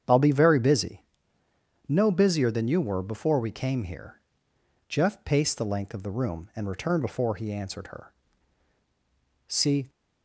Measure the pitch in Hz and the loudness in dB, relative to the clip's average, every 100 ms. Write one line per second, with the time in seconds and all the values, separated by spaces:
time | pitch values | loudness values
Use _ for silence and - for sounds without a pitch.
0 | - 127 147 139 165 147 120 147 85 - | 6 6 6 6 4 6 4 2 0 -12
1 | _ _ _ _ _ _ _ _ - 156 | _ _ _ _ _ _ _ _ -2 0
2 | 220 175 196 160 120 113 113 175 120 95 | 2 4 2 4 2 2 0 0 0 -2
3 | 95 110 160 147 113 - 131 131 90 82 | -4 -4 0 0 -2 -4 -2 -2 -4 -10
4 | 120 - _ _ _ _ _ _ _ - | -14 -20 _ _ _ _ _ _ _ 0
5 | 185 - - 143 151 - 107 101 98 101 | 0 0 0 0 0 -2 -2 -2 -4 -8
6 | 98 104 123 82 90 - 101 92 165 175 | -6 -4 -4 -6 -10 -8 -6 -4 -2 -2
7 | 120 - 120 95 107 101 95 - 98 - | -2 -2 -4 -4 -6 -6 -8 -10 -12 -16
8 | - _ _ _ _ _ _ _ _ _ | -18 _ _ _ _ _ _ _ _ _
9 | _ _ _ _ _ - 147 143 131 _ | _ _ _ _ _ -2 0 0 -4 _
10 | _ _ | _ _